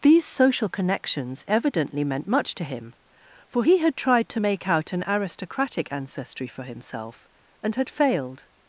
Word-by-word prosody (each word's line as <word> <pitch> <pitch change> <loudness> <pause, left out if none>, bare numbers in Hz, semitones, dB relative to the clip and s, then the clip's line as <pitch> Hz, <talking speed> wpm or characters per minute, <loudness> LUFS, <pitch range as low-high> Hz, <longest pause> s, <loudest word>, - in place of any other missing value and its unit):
These 315 +3 +8
social 260 -4 +3
connections 160 -9 -2
evidently 185 - +1
meant 140 +2 -3
much 265 +8 +1
to 175 - -5
him, 125 -5 -9 0.5
for 240 -1 0
he 360 +4 +7
had 325 -4 +2
tried 245 -3 +3
to 225 - -2
make 200 -3 0
out 160 -3 +1
an 180 -1 -2
aristocratic 200 - -2
ancestry 135 -2 -7
for 130 - -11
himself 115 -2 -10 0.3
and 215 +1 -2
had 265 0 0
failed. 160 - 0
190 Hz, 160 wpm, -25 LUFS, -, 0.5 s, These